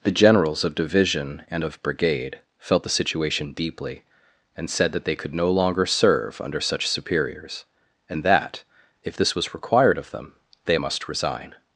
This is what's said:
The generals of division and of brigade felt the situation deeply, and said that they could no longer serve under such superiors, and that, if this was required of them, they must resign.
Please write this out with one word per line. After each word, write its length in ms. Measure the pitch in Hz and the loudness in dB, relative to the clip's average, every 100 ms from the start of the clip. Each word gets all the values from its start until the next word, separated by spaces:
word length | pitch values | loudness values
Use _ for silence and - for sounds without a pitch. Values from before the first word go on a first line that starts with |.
The 80 | 104 | 0
generals 520 | 90 104 110 80 76 | 6 8 8 4 0
of 100 | 85 | -4
division 680 | 76 80 95 92 80 71 78 - | -2 2 2 2 0 -6 -10 -8
and 120 | 85 | -6
of 180 | 80 - | -6 -4
brigade 560 | 73 71 82 69 65 - _ _ | -6 0 0 0 -6 -12 _ _
felt 240 | - 90 | 0 0
the 60 | - | 0
situation 640 | - 76 80 78 - 73 | -2 -2 -2 -2 -2 -6
deeply, 500 | 65 82 - 67 - _ _ _ _ _ - | -6 -6 -6 -10 -10 _ _ _ _ _ -10
and 120 | 82 | -8
said 220 | - 85 | 0 0
that 120 | 85 | 0
they 100 | - | -4
could 180 | 80 73 | -4 -6
no 180 | 80 87 | -2 2
longer 340 | 95 92 90 | 2 2 0
serve 560 | 90 - 107 69 52 - | -2 4 4 4 -2 -8
under 180 | - 71 | -8 -6
such 280 | - - - | -4 -4 -4
superiors, 800 | - - 85 67 - - - - _ _ _ _ | -6 -2 -2 -2 -8 -14 -16 -18 _ _ _ _
and 140 | 82 | -2
that, 400 | 87 90 - - _ _ _ _ | 2 2 2 -14 _ _ _ _
if 120 | 90 | -10
this 220 | - 95 | -2 -2
was 180 | 90 - | -2 -6
required 440 | - - 120 131 73 | -8 2 4 4 2
of 140 | 69 | -4
them, 220 | 55 69 _ _ _ | -14 -14 _ _ _
they 120 | - | 0
must 320 | 80 69 - - | 0 0 -6 -8
resign. 480 | 73 76 62 - - _ | -4 -4 -4 -12 -20 _